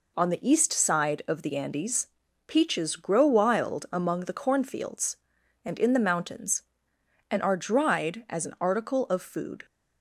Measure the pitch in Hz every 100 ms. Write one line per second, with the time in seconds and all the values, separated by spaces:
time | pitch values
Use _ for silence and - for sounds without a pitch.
0 | _ - 175 170 233 311 - - - 156
1 | 147 151 - 160 156 139 139 143 208 -
2 | - _ _ _ - 320 330 - 156 -
3 | - 208 302 226 220 208 117 - - 180
4 | 175 175 180 180 - 269 262 - - -
5 | - - _ _ _ _ 175 - 233 254
6 | 202 175 175 - 185 - _ _ _ _
7 | _ _ _ 208 190 185 - 240 302 170
8 | 156 214 - 165 - - 180 202 226 269
9 | - 185 - 165 - - - _ _ _